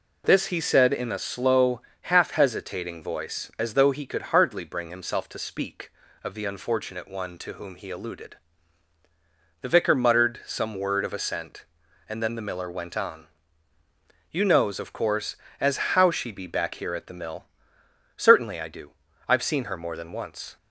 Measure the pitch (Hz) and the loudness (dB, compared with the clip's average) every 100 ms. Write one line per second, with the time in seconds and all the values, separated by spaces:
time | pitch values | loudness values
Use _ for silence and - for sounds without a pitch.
0 | _ _ - 180 - 170 - 139 127 135 | _ _ 4 4 4 -4 2 4 4 2
1 | 120 98 - - 127 131 127 120 _ _ | -2 -4 -6 0 4 4 4 0 _ _
2 | - 180 165 - 139 110 - 95 87 85 | 2 4 4 2 2 2 -6 -6 -6 -8
3 | 87 80 78 - - - 117 113 139 135 | -6 -6 -6 -10 -12 -6 -2 4 4 2
4 | 139 117 - 170 160 101 85 87 85 90 | -6 -6 2 2 2 -2 -6 -8 -8 -10
5 | - 98 - 98 - - 110 - - _ | -4 -4 -4 -12 -10 -6 -8 -8 -20 _
6 | _ _ 104 101 104 98 - 113 - 90 | _ _ -10 -6 -6 -6 -2 -2 -2 -10
7 | - 95 90 87 - 98 98 90 98 90 | -8 -6 -6 -8 -10 -10 -12 -10 -8 -6
8 | 113 101 - - _ _ _ _ _ _ | -6 -8 -14 -18 _ _ _ _ _ _
9 | _ _ _ _ _ _ 123 170 175 139 | _ _ _ _ _ _ 2 4 4 4
10 | 120 117 120 113 - - 113 101 98 98 | 4 4 2 0 -12 -4 -4 -2 0 0
11 | 98 98 - 85 80 - - _ _ _ | -2 -4 -4 -6 -8 -16 -20 _ _ _
12 | - 113 113 117 104 92 90 87 85 107 | -10 -4 -2 -2 -4 -4 -4 -6 -4 -4
13 | 95 78 76 _ _ _ _ _ _ _ | -4 -8 -20 _ _ _ _ _ _ _
14 | _ _ _ 165 202 151 107 98 98 - | _ _ _ -2 4 6 4 -2 -8 -2
15 | 113 107 - - - - 139 - - 185 | 0 0 -2 -12 -20 -2 -2 0 0 4
16 | 185 165 120 98 90 90 85 - 92 87 | 4 4 -6 -8 -4 -2 -2 -4 -4 -4
17 | - 90 82 82 _ _ _ _ _ _ | -8 -8 -8 -8 _ _ _ _ _ _
18 | _ - - 196 113 85 82 78 73 _ | _ 2 8 8 6 -6 -8 -10 -14 _
19 | _ _ - 127 - 147 107 90 85 82 | _ _ 0 0 2 -2 -2 -6 -4 -6
20 | 82 104 92 - - - _ | -8 -8 -10 -12 -16 -18 _